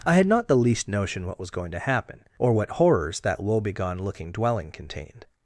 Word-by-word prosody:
I - - +4
had 190 +1 +7
not 225 +4 +3
the 145 - +5
least 120 -2 +3
notion 100 -2 -3
what 95 - -8
was 95 0 -11
going 90 -1 -7
to 85 - -6
happen, - - -2 0.2
or 125 -1 +4
what 110 +8 -1
horrors 170 -1 +4
that - - -2
woebegone 100 -3 -2
looking 95 -4 -8
dwelling 110 -5 -2
contained. - - -14
105 Hz, 210 wpm, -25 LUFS, 95-120 Hz, 0.2 s, had